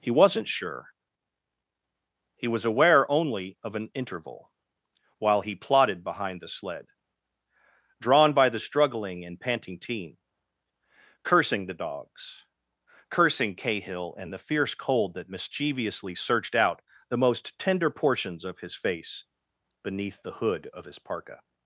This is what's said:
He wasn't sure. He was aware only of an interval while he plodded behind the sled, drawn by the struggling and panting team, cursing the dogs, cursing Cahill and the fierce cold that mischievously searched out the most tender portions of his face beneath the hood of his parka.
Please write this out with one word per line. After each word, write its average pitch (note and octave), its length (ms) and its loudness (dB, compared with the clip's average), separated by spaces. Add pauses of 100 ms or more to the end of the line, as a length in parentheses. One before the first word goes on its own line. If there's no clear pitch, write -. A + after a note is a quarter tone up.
He A#2+ 100 -4
wasn't F#3 360 4
sure. D2+ 400 -8 (1500)
He - 120 -6
was A2+ 180 -2
aware C#3 440 4
only A#2+ 540 -2
of G#2+ 120 -8
an G#2+ 180 -4
interval E2+ 580 -10 (680)
while G#2 220 4
he G#2 120 -6
plodded G#2 500 4
behind F#2 380 -6
the E2+ 60 -14
sled, E2 400 -10 (1120)
drawn D3 320 6
by C3+ 160 6
the A2+ 100 -2
struggling G#2+ 640 0
and F2 160 -12
panting A2+ 380 -6
team, F2+ 400 -10 (1040)
cursing B2 460 2
the F#2 80 -8
dogs, - 680 -8 (680)
cursing C#3 420 2
Cahill F2+ 640 -6
and F#2+ 160 -10
the F#2+ 60 -10
fierce D3+ 340 -2
cold G#2+ 400 0
that F2+ 160 -10
mischievously G#2 840 -4
searched - 400 -2
out G2+ 260 2 (280)
the B2 80 0
most B2 420 0
tender F3 320 2
portions G2 520 -2
of F#2 160 -10
his F2+ 140 -12
face - 520 -6 (580)
beneath G2 400 -6
the F#2 80 -10
hood F2+ 420 -2
of F2 120 -14
his D2+ 120 -16
parka. - 440 -10 (240)